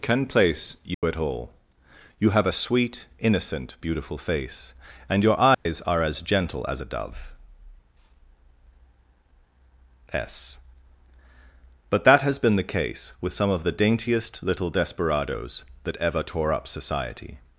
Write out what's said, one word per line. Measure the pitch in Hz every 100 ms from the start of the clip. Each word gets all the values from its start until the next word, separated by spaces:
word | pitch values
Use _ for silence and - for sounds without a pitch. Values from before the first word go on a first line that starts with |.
"Can | - 120
place | 131 120 92 78 - -
you | - 85 82
at | 80
all. | 76 64 58 - _ _ _ - - _
You | 104
have | 104 95
a |
sweet, | - - 123 120 - - -
innocent, | 113 95 - 76 64 -
beautiful | 82 78 - 71
face | - 78 65 - - - - - -
and | 98
your | 107 104
eyes | 131 131 - 80
are | - 85
as | 80 73
gentle | 85 101 85 69 62
as | 67
a | 67
dove | 62 52 - - - - - - - _ _ _ _ - _ _ _ - _ - _ _ _ _ _ _ _ _ _ - _ -
s. | 69 57 - - - - - - - - - - - - - - - _
But | 101
that | - 139
has | 143 135
been | 120
the | 101
case | 87 98 64 - - -
with | -
some | - 101
of | 92
the | 82
daintiest | 80 104 113 - 117 - -
little | 92 87 87
desperadoes | 90 85 - 82 73 71 58 58 - - -
that | 82 -
ever | 85 82
tore | 76 85 78
up | 78 -
society. | 76 - 71 62 - - - -